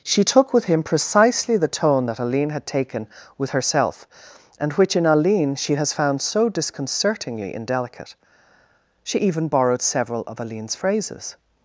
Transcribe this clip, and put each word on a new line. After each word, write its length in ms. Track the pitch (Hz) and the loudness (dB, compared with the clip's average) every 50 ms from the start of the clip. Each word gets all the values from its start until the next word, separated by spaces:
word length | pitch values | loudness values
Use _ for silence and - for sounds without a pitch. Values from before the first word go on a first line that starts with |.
| _ | _
She 200 | - - 202 | 0 2 2
took 320 | 196 - - 262 269 - | 2 6 6 4 4 6
with 120 | - 240 - | 2 0 4
him 180 | - 165 160 | 4 0 0
precisely 720 | 156 - 170 147 - - - 208 214 247 240 - - - 233 | 2 0 -2 -2 0 2 4 4 4 6 4 -2 -2 0 0
the 100 | 202 160 | 2 2
tone 400 | 143 - - - 151 139 131 127 | 0 -2 0 2 2 2 2 0
that 140 | 120 113 120 | -2 -4 -4
Aline 320 | 123 120 123 139 147 151 | -2 -2 0 0 -2 -2
had 160 | 151 143 _ | -4 -6 _
taken 400 | - - 139 135 - - 113 110 - - - - - _ | -4 -4 -4 -4 -2 -6 -8 -8 -8 -14 -20 -20 -20 _
with 140 | - 139 - | -6 -6 -2
herself 560 | - 135 120 - - 147 127 85 - - - _ _ - - - - - _ _ _ _ | -2 -2 -2 0 2 2 2 0 -2 -8 -20 _ _ -20 -20 -20 -20 -20 _ _ _ _
and 140 | - 151 143 | -4 -2 2
which 220 | - 190 185 - | 2 2 4 4
in 100 | 180 170 | 2 4
Aline 500 | 160 156 151 156 185 214 196 151 139 139 | 4 4 4 4 4 2 2 2 0 -2
she 200 | - - - 147 | -4 -2 -2 0
has 180 | 143 151 139 - | 0 0 -2 -2
found 280 | - 151 143 139 135 | 0 0 0 0 -2
so 280 | - - - 214 226 233 | -4 -2 0 0 0 0
disconcertingly 1040 | 196 170 151 - - - 139 127 - - - 202 220 208 - 139 117 110 101 92 - | 0 -4 -6 -6 -6 -8 -8 -6 -4 -2 -2 -2 -2 -4 -8 -10 -8 -8 -8 -8 -8
indelicate. 600 | - 113 110 127 127 123 120 - - - - - _ _ _ _ _ _ _ _ _ _ _ _ _ _ _ _ _ _ | -8 -6 -4 -2 -4 -4 -6 -10 -16 -18 -18 -18 _ _ _ _ _ _ _ _ _ _ _ _ _ _ _ _ _ _
She 160 | - - - | -4 -2 0
even 280 | - 196 156 160 160 | 0 0 0 0 -2
borrowed 340 | 151 151 135 127 123 123 123 | 0 2 2 4 2 2 0
several 420 | - - - 135 120 117 117 117 - | -2 -2 -2 -2 -2 -2 -4 -6 -6
of 120 | - 113 - | -8 -10 -10
Aline's 360 | 117 113 110 110 110 110 - | -10 -10 -8 -10 -8 -10 -8
phrases. 600 | - - 190 202 220 190 - - - - - - _ _ _ _ _ | -4 -2 -2 -2 -2 -4 -6 -12 -14 -14 -16 -16 _ _ _ _ _